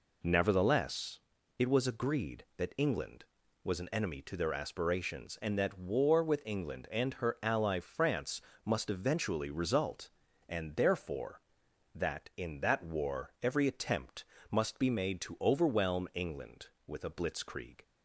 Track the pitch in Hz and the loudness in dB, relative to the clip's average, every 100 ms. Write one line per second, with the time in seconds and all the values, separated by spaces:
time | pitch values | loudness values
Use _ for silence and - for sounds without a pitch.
0 | _ _ 85 87 90 95 101 143 71 - | _ _ 4 6 6 6 6 4 0 -6
1 | - - _ _ _ - 127 135 127 113 | -8 -12 _ _ _ -2 2 4 2 -2
2 | 131 151 76 60 - - 90 - 147 104 | -2 0 -4 -8 -16 -4 -4 0 0 0
3 | 53 58 - _ _ _ - 90 90 107 | -4 -10 -20 _ _ _ -2 -2 -2 -2
4 | 101 69 - 90 80 71 73 - 82 90 | -2 -4 -8 -2 -2 -2 -6 -2 0 0
5 | 85 69 57 - 110 101 98 95 90 113 | -2 -8 -10 -6 -2 0 0 -4 -2 2
6 | 143 160 160 147 107 101 80 65 - 110 | 4 4 4 0 0 -4 -4 -8 -6 -2
7 | 131 - 117 - 110 113 107 92 - - | -2 -2 -4 -2 0 2 2 0 -4 -2
8 | 160 87 69 - - - - 110 - 95 | 0 0 -4 -10 -12 -10 -2 -2 0 -2
9 | 107 165 - 82 71 73 87 131 143 - | 0 0 0 -2 -2 -2 2 2 0 -6
10 | - _ _ _ - 82 80 76 151 190 | -18 _ _ _ -8 -6 -4 2 2 2
11 | - 69 57 - _ _ _ _ _ 82 | -2 -6 -6 -12 _ _ _ _ _ -4
12 | 85 73 - - 87 71 92 135 82 78 | -2 -2 -12 -8 -6 -2 0 0 0 -2
13 | 71 67 - _ 127 147 139 - - 92 | -2 -4 -8 _ 0 2 0 0 -2 -2
14 | 67 - - - - 104 - - 131 110 | -2 -16 -18 -20 0 0 0 0 0 2
15 | 95 92 - - 98 139 165 107 92 90 | 0 -4 -8 2 2 4 4 4 2 0
16 | 90 90 87 71 58 60 - _ - 73 | -2 -4 -4 -4 -10 -14 -20 _ -10 -8
17 | 82 78 82 - - 76 60 - _ _ | -6 -2 -2 -2 -8 -8 -10 -18 _ _